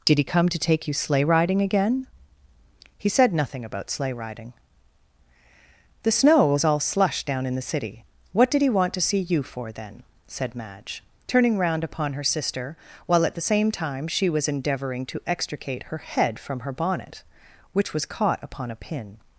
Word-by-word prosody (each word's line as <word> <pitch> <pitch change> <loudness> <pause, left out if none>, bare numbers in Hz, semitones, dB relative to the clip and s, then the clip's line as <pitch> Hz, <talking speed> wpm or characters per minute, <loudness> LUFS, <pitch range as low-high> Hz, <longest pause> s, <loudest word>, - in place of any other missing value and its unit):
Did 150 - +6
he 145 - +4
come 175 +6 +3
to 170 -1 -2
take 160 0 +1
you 145 - -1
sleigh 140 -1 +2
riding 170 +5 +3
again?" 210 +7 +1 0.9
"He 205 - 0
said 250 0 +5
nothing 140 -5 -2
about 100 -3 -8
sleigh 135 -3 -2
riding." 115 0 -10 1.5
"The 225 - +3
snow 285 - +7
was 145 +2 +2
all 150 -1 +3
slush 195 +6 +1
down 130 -3 -3
in 130 0 -2
the 130 - -3
city. 115 -5 -5 0.3
What 245 +5 +5
did 285 - +3
he 280 - +5
want 185 -6 +2
to 185 - -3
see 200 +3 +3
you 175 -4 0
for, 125 -3 -9
then?" 110 +2 -13 0.2
said 125 -2 -6
Madge, 105 -4 -10 0.2
turning 240 -4 +4
round 165 -3 0
upon 150 -3 -4
her 145 +1 -6
sister, 140 -1 -1 0.3
while 170 -1 +4
at 165 - -1
the 170 - -6
same 215 +3 +3
time 160 -6 -4
she 185 +2 +1
was 155 -3 +1
endeavouring 135 -2 -3
to - - -7
extricate 150 -6 -4
her 160 - -7
head 115 -6 -1
from 130 -3 -7
her 140 - -6
bonnet, 165 +8 -4 0.5
which 200 -3 0
was 155 - -1
caught 210 -4 -1
upon 125 -4 -8
a - - -9
pin. 110 -6 -10
150 Hz, 190 wpm, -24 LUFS, 130-185 Hz, 1.5 s, snow